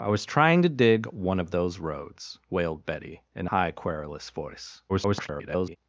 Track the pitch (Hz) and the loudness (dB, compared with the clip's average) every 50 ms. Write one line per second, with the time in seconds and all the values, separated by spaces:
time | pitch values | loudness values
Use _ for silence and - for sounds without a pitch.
0 | 113 104 104 104 - - - 147 151 165 170 175 175 175 147 123 120 113 113 110 | 2 2 0 0 0 0 4 6 6 8 6 6 4 4 4 6 6 6 6 6
1 | 110 - - 101 90 92 95 92 87 82 87 87 90 90 87 90 82 80 76 71 | 2 -6 -8 -4 -2 0 0 0 -2 0 0 0 0 0 -2 -4 -6 -6 -6 -6
2 | 73 73 - - - - - _ _ _ 87 90 85 82 80 73 _ - 78 76 | -10 -14 -16 -18 -20 -20 -20 _ _ _ -2 -2 0 -2 -4 -6 _ -8 -8 -8
3 | - - - - _ _ _ - 92 90 104 95 90 82 78 - - 95 80 76 | -10 -14 -16 -18 _ _ _ -8 -4 0 0 0 0 0 -4 -6 -6 -6 -6 -6
4 | 76 73 73 76 - - _ - 76 76 - - - - - - _ _ 95 92 | -8 -10 -12 -12 -14 -12 _ -10 -10 -10 -12 -16 -18 -18 -20 -20 _ _ -2 0
5 | - 101 101 - - - 73 73 - - 82 90 92 87 85 _ _ | 2 2 0 0 -2 -8 -8 -8 -8 -4 -2 -2 -2 -2 -6 _ _